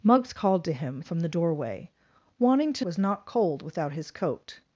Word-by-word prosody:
Muggs 250 +3 +6
called 190 -4 +2
to 165 - -1
him 135 -3 -6
from 170 0 -4
the 170 - 0
doorway, 170 0 -2 0.5
wanting 265 +5 +5
to 260 0 -2
was 175 -6 -4
not 200 +1 0
cold 175 - +1
without 155 -2 -4
his 155 -1 -8
coat. - - -5
175 Hz, 190 wpm, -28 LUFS, 160-215 Hz, 0.5 s, Muggs